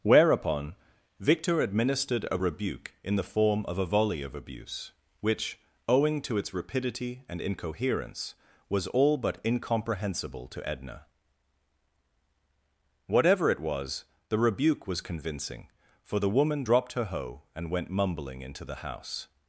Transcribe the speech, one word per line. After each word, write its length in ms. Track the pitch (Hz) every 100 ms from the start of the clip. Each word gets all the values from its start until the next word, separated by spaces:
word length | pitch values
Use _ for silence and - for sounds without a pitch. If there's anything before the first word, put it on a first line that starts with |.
Whereupon 680 | 104 135 170 127 85 73 76 - _ _ _ _
Victor 420 | 101 160 - 170
administered 640 | 117 101 123 135 - 120 -
a 60 | 110
rebuke 560 | 92 82 101 65 - _
in 140 | - 101
the 140 | 90
form 360 | 107 107 104 -
of 140 | 87
a 60 | 90
volley 360 | 104 110 80
of 140 | 69 71
abuse, 560 | 65 60 55 - - _ _ _
which, 380 | 107 110 - - _ _ -
owing 340 | 127 151 151
to 160 | - 107
its 160 | -
rapidity 720 | 92 - 131 123 113 123 123 -
and 140 | 85
incoherence, 920 | 92 98 80 78 127 98 58 - - - _ _ _
was 160 | 98 90
all 320 | 127 143 147
but 220 | 107 -
incomprehensible 1040 | 113 120 - 113 110 98 101 90 78 65 64
to 200 | - -
Edna. 380 | 73 64 55 _ _ _ _ _ _ _ _ _ _ _ _ _ _ _ _ _ _ _ _ -
Whatever 420 | 110 156 190 151
it 100 | 92
was, 440 | 78 71 67 - - _ _
the 80 | 110
rebuke 480 | 117 101 151 151 -
was 160 | 87
convincing, 680 | - 82 76 73 - 57 - _ _ _
for 160 | _ 104
the 100 | 98
woman 340 | 113 151 147
dropped 320 | 113 120 -
her 120 | 127
hoe 380 | 101 85 64 65 _
and 160 | 80 85
went 180 | 90 85
mumbling 520 | 95 98 80 69 65
into 240 | 65 71
the 160 | - 69
house. 460 | 76 57 - - - _